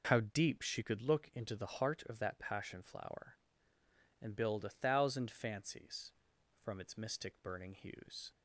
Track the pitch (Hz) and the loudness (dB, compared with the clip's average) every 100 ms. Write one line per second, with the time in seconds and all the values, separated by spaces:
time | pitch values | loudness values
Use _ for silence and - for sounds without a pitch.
0 | - 120 104 143 165 113 - - - 110 | 8 6 6 4 4 4 -2 -2 0 0
1 | 123 151 - 117 113 107 101 - 135 156 | 4 2 2 -6 -4 -4 -4 2 2 2
2 | - 113 104 - - 104 - 92 - - | -8 -2 -2 -2 -4 -2 -2 -8 -10 -10
3 | - - - - _ _ _ _ _ _ | -8 -10 -12 -20 _ _ _ _ _ _
4 | _ _ 113 104 113 107 101 - 131 135 | _ _ -8 0 2 2 -2 0 4 6
5 | 139 131 120 - 113 104 - - - - | 6 4 -2 -2 -4 -4 -8 -12 -10 -12
6 | - _ _ _ _ _ - 95 90 - | -12 _ _ _ _ _ -6 -6 -6 -6
7 | 110 - 95 _ 92 92 92 95 - - | -6 -4 -6 _ -8 -6 -8 -10 -12 -12
8 | - - - _ | -12 -12 -12 _